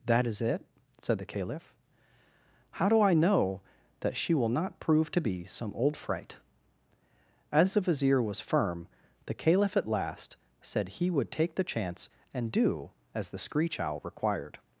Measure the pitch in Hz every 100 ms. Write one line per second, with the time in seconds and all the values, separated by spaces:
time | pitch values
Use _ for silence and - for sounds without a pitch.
0 | - 117 120 104 113 170 - _ _ _
1 | - 104 98 104 92 151 - _ _ _
2 | _ _ _ _ _ _ _ - 185 226
3 | 202 165 170 175 95 95 _ _ _ _
4 | 120 - - 160 113 135 185 - - 156
5 | 156 175 131 92 87 - 110 90 135 151
6 | - 90 - - _ _ _ _ _ _
7 | _ _ _ _ _ 147 185 214 185 143
8 | 135 135 110 104 - 156 98 85 90 _
9 | _ _ - 120 - 185 202 202 - 107
10 | 82 - - - _ _ - 113 95 -
11 | 180 165 110 - 170 - 180 117 92 90
12 | - _ _ 127 117 196 226 80 69 _
13 | _ 113 98 98 - 147 165 - 82 76
14 | 87 - 110 95 73 - _ _